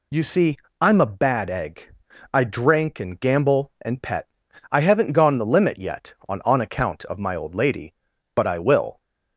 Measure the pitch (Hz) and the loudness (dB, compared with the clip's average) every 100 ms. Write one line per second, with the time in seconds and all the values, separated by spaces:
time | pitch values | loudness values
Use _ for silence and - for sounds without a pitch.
0 | _ 151 156 185 170 143 _ _ 175 208 | _ -4 -2 0 0 -2 _ _ 2 4
1 | 107 98 135 120 90 92 78 - - - | 2 2 0 0 -4 -6 -8 -12 -20 -20
2 | _ - - 135 123 120 127 156 156 - | _ -20 -2 -2 0 0 2 2 0 -6
3 | 92 87 127 139 139 139 143 _ 113 127 | -10 -4 0 2 2 0 -2 _ -8 -8
4 | - 87 - _ _ - - 139 165 208 | -6 -8 -8 _ _ -20 -2 2 4 4
5 | 196 151 156 135 107 160 170 - 92 71 | 2 4 4 2 2 2 2 -2 -8 -8
6 | - _ - 95 113 131 110 - 117 80 | -14 _ -10 -4 0 0 0 -4 -4 -6
7 | - 92 98 87 78 90 139 95 78 _ | -12 -8 -6 -6 -6 -2 -2 -4 -12 _
8 | _ _ _ - 104 87 92 143 57 _ | _ _ _ -2 -2 -2 0 0 0 _
9 | _ _ _ | _ _ _